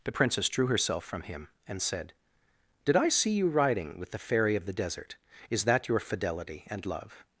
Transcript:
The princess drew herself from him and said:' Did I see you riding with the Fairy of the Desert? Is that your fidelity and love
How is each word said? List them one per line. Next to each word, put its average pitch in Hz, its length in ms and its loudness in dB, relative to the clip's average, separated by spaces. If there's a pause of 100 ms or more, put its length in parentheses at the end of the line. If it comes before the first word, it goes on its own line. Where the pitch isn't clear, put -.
The - 80 -2
princess 120 380 2
drew 131 180 2
herself 98 360 0
from - 200 -10
him 76 260 -10 (180)
and 98 140 -6
said:' 85 320 -6 (720)
Did 143 100 4
I 311 140 4
see - 220 2
you 202 160 2
riding 123 520 2
with 87 120 -8
the - 60 -8
Fairy 110 380 2
of 92 100 -2
the 95 80 -4
Desert? - 440 -6 (320)
Is 110 160 0
that 120 220 4
your 113 120 2
fidelity 87 680 -4
and 101 180 -8
love 90 400 -8 (160)